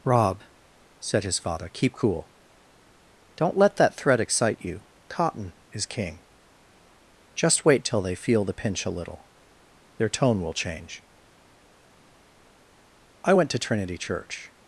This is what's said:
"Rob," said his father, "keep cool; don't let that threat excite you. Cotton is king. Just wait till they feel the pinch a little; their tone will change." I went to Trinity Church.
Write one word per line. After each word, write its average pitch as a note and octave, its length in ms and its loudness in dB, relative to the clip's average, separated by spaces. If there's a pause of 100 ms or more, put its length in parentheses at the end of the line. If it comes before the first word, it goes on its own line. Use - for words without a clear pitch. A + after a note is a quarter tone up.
"Rob," A2 400 2 (560)
said - 240 -2
his F#2+ 160 -2
father, E2+ 300 -6
"keep - 240 -2
cool; E2+ 380 -2 (1040)
don't F3 220 0
let G3 180 4
that - 200 4
threat B2+ 240 2
excite A2 420 0
you. F2 240 -10 (220)
Cotton A2+ 460 -4 (180)
is G#2+ 140 -6
king. E2+ 360 -8 (1120)
Just - 320 2
wait C#3+ 180 6
till G#2+ 180 0
they F#2 140 -2
feel A2 300 2
the F#2 80 -4
pinch - 320 -4
a G#2 40 -2
little; E2+ 400 -10 (680)
their A2 120 0
tone A2+ 320 2
will E2 120 -6
change." - 520 -10 (2250)
I F3+ 100 4
went F3+ 200 4
to - 80 -2
Trinity F#2 400 -4
Church. - 540 -10 (140)